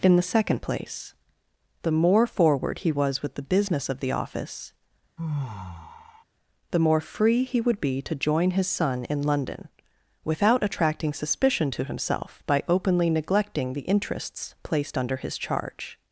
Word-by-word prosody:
In 185 Hz, -1 st, +8 dB
the 175 Hz, -, +5 dB
second 215 Hz, +4 st, +1 dB
place, -, -, -6 dB, 0.7 s
the 165 Hz, -, +1 dB
more 175 Hz, +8 st, +5 dB
forward 160 Hz, -, +2 dB
he 170 Hz, -, +1 dB
was 140 Hz, -2 st, 0 dB
with 145 Hz, -, -5 dB
the 140 Hz, -1 st, -8 dB
business 185 Hz, -6 st, +1 dB
of 135 Hz, -1 st, -4 dB
the 130 Hz, -1 st, -2 dB
office, -, -, -5 dB, 2.0 s
the 175 Hz, -, +3 dB
more 160 Hz, -1 st, +4 dB
free 225 Hz, +9 st, +2 dB
he 250 Hz, -1 st, -1 dB
would 235 Hz, -2 st, +1 dB
be 135 Hz, -2 st, -1 dB
to 160 Hz, -, -4 dB
join 155 Hz, +5 st, +2 dB
his 185 Hz, 0 st, 0 dB
son 130 Hz, -9 st, 0 dB
in 145 Hz, +1 st, -2 dB
London, 145 Hz, -2 st, -2 dB, 0.6 s
without 205 Hz, +11 st, +3 dB
attracting 160 Hz, -6 st, 0 dB
suspicion 155 Hz, -, +1 dB
to -, -, -3 dB
himself -, -, -4 dB
by 140 Hz, -1 st, +2 dB
openly 180 Hz, -1 st, +3 dB
neglecting 160 Hz, -4 st, 0 dB
the 145 Hz, -, -4 dB
interests 200 Hz, +2 st, -2 dB
placed 145 Hz, -4 st, -2 dB
under 130 Hz, +1 st, -1 dB
his -, -, -5 dB
charge. -, -, -5 dB
160 Hz, 155 wpm, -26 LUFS, 145-190 Hz, 2.0 s, In